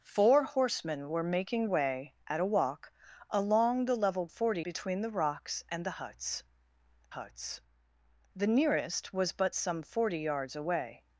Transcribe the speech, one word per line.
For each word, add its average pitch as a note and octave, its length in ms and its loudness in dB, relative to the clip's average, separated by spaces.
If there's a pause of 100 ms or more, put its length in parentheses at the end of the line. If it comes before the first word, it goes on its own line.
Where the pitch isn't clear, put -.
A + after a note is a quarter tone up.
Four A#3+ 380 6
horsemen D#3+ 720 -2
were E3 100 0
making F#3+ 460 0
way, C#3+ 500 0 (140)
at D#3 100 -2
a F3 60 2
walk, D#3+ 480 0 (380)
along A3+ 560 2
the B3 80 0
level F#3+ 340 0
forty G#3+ 360 -2
between F#3 360 -4
the A3 120 -4
rocks D3+ 560 -2
and E3+ 180 -6
the F3+ 80 -4
huts - 480 -10 (680)
huts. - 500 -12 (760)
The G3 120 0
nearest A3 680 2
was F#3 200 0
but F#3+ 220 0
some E3 300 -4
forty G#3+ 360 -2
yards D3 360 -4
away. D3+ 480 -4 (160)